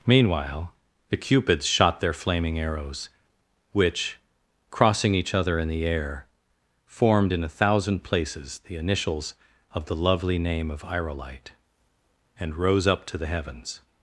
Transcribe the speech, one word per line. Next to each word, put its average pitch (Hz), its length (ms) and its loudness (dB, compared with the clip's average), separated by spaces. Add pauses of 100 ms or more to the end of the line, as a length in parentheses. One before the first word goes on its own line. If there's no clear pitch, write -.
Meanwhile, 85 680 2 (360)
the 131 80 0
Cupids - 480 2
shot - 360 2
their 85 120 -2
flaming 85 460 -2
arrows, 76 500 -6 (640)
which, - 480 -2 (520)
crossing 107 420 4
each 92 200 -2
other 87 260 0
in 80 80 -2
the 80 180 -2
air, 73 400 -4 (600)
formed 104 480 2
in 87 120 -2
a 78 100 -8
thousand 101 480 2
places 80 600 -4
the 87 120 -12
initials 80 580 -2 (400)
of 82 120 -4
the 87 100 -4
lovely 90 420 2
name 82 320 -2
of 73 140 -10
Irolite, 71 680 -8 (880)
and 78 160 -6
rose 92 320 2
up 92 180 2
to - 120 -10
the 78 100 -4
Heavens. - 540 -8 (220)